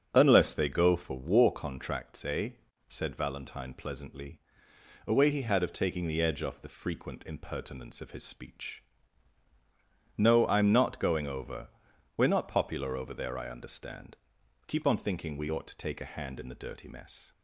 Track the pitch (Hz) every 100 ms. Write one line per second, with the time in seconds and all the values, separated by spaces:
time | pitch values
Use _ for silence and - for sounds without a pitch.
0 | _ 123 143 110 - - 73 76 87 87
1 | - 65 69 107 117 - 73 65 - 67
2 | - - 71 76 110 - _ _ _ -
3 | 78 - 73 69 67 69 65 65 78 67
4 | 71 69 71 - _ _ _ - - -
5 | - 113 147 143 113 98 85 - 95 90
6 | 87 78 82 73 73 - 76 - 90 82
7 | - 64 - 76 - 73 - 69 60 -
8 | 67 - - - - - - - _ _
9 | _ _ _ _ _ _ _ _ _ _
10 | _ - 110 117 113 104 101 113 123 -
11 | 92 80 71 67 64 58 60 _ _ _
12 | _ - 131 196 - 101 - 76 67 65
13 | 65 67 64 64 62 60 58 - - 50
14 | - - _ _ _ _ - 151 143 110
15 | - 87 80 73 76 78 - - 80 71
16 | 69 - 71 65 64 60 62 55 - 58
17 | - - - _